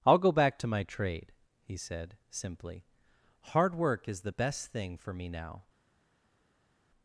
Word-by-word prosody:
"I'll - - +11
go 185 0 +6
back 150 -4 +6
to - - -3
my 105 -3 +1
trade," 90 -2 -4 0.3
he 95 - -10
said, 85 +2 -8
simply. 90 -5 -8 0.7
"Hard 170 +3 +5
work 155 -10 +1
is 100 -5 -5
the 105 - -5
best 120 +8 -2
thing 95 -7 -6
for 100 - -9
me 90 -1 -8
now." 80 -2 -10
100 Hz, 155 wpm, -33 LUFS, 90-140 Hz, 0.7 s, I'll